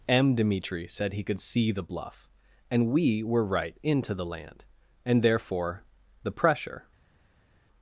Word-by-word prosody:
M. 130 +1 +6
Dimitri 95 -6 -1
said 100 +1 -3
he 105 0 -5
could 100 -1 -3
see 115 +1 +2
the 95 -3 -5
Bluff, - - -11 0.4
and 120 -1 +3
we 115 -5 +2
were 115 0 +2
right 85 -4 -2
into 140 -8 +1
the 90 -3 -5
land, 85 -3 -11 0.4
and 120 -1 +4
therefore 95 -6 +1 0.4
the - - -3
pressure. - - +1
110 Hz, 145 wpm, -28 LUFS, 95-120 Hz, 0.4 s, M